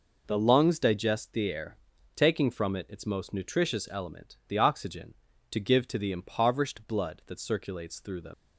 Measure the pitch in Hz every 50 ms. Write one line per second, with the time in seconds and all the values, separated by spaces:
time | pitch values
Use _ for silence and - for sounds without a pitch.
0 | _ _ _ _ _ - 104 104 110 117 123 139 156 170 165 - - 117 107 104
1 | 110 110 107 110 - _ - 117 104 95 78 78 78 87 - _ _ _ _ _
2 | _ _ _ - 151 160 160 - 147 123 - - 107 95 95 95 87 - 107 -
3 | - 104 101 95 92 - - 98 90 - - 170 175 - - 104 - - 95 101
4 | 92 82 80 85 - _ - _ _ _ 101 104 117 143 147 - - 92 - 85
5 | 82 80 - _ _ _ _ _ _ _ - 113 101 - 127 131 127 - - 107
6 | 101 98 92 90 - - - - 113 120 123 139 143 135 - - 110 - 113 104
7 | 92 80 80 - _ - 90 - - - 113 98 - - 92 87 85 82 - -
8 | _ 104 95 87 80 80 - _ _ _ _